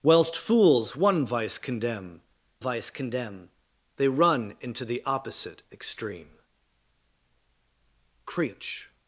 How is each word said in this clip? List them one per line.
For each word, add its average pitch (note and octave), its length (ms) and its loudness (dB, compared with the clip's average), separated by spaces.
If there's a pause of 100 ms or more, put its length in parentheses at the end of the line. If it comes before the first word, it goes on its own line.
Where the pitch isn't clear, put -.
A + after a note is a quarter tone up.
Whilst D#3+ 320 6
fools E3+ 600 4
one F3 320 2
vice A2+ 340 -2
condemn G#2+ 600 -6 (380)
vice B2 320 -6
condemn, A2+ 580 -8 (460)
They C#3 120 2
run C3+ 520 2
into B2 240 -6
the A#2+ 220 -4
opposite A2+ 560 -4 (100)
extreme." F2+ 580 -10 (2000)
Creech. - 640 -6 (180)